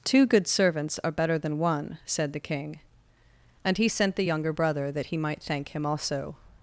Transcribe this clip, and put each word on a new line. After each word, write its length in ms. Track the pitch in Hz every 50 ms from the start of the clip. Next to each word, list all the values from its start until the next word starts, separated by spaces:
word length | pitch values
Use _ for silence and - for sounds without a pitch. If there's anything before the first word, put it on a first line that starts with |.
| _
"Two 220 | - - 269 269
good 220 | 233 240 208 175
servants 520 | - - - 196 180 160 156 147 151 - - -
are 80 | 165
better 260 | 151 - 165 165 165
than 220 | 156 151 151 151 151
one," 400 | 165 170 160 147 143 - 156 - -
said 280 | - - - 156 143 151
the 60 | 151
king, 400 | - - 160 139 143 151 156 151 _ _ _ _ _ _ _ _ _ _ _ _ _ _ _ _ _
and 140 | 190 185
he 100 | 196 226
sent 280 | 220 - - 208 196 190
the 100 | - 190
younger 300 | 170 160 156 156 160 156
brother 380 | - 165 156 147 147 139 143
that 160 | 143 151 139
he 100 | - 170
might 240 | 160 156 151 151 -
thank 280 | - - 156 139 143 -
him 160 | - 151 147
also. 520 | 147 151 147 - - 151 139 143 143 143 - - - - -